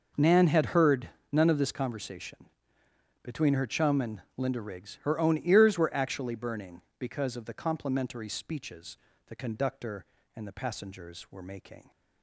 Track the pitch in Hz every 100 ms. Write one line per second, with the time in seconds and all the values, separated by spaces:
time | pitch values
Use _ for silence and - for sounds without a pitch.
0 | _ - 151 180 175 165 131 175 160 131
1 | 110 _ _ 147 165 147 139 - 131 110
2 | - 90 - - - _ _ _ _ _
3 | _ _ - 117 151 139 131 - 156 143
4 | 117 107 _ - 127 123 104 92 107 -
5 | 143 156 160 156 160 202 220 180 160 139
6 | 135 - 127 117 120 110 92 87 _ _
7 | 123 - 135 120 110 - 165 160 - 135
8 | 127 120 107 - - 151 - 85 87 -
9 | _ _ _ 113 123 110 135 _ 117 101
10 | - _ _ - 104 - 127 - 98 95
11 | 85 87 - 98 92 98 - 95 _ _
12 | _ _